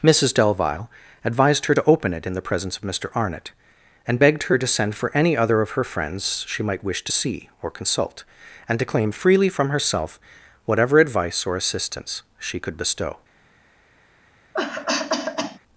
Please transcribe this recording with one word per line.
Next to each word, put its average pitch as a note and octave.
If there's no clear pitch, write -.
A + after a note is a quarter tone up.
Missus D3
Delvile G2
advised C3+
her D3
to C#3
open D3+
it E2
in F#2+
the F2+
presence F#2
of -
Mister -
Arnott, G2
and A#2+
begged D3
her -
to B2+
send G#2+
for -
any D#3
other A#2
of G#2
her C3+
friends -
she -
might G2
wish G2
to -
see -
or E2
consult, -
and A2+
to B2+
claim A2+
freely F#3+
from C#3
herself G#2+
whatever A#2+
advice G2+
or F2+
assistance -
she -
could E2+
bestow. E2+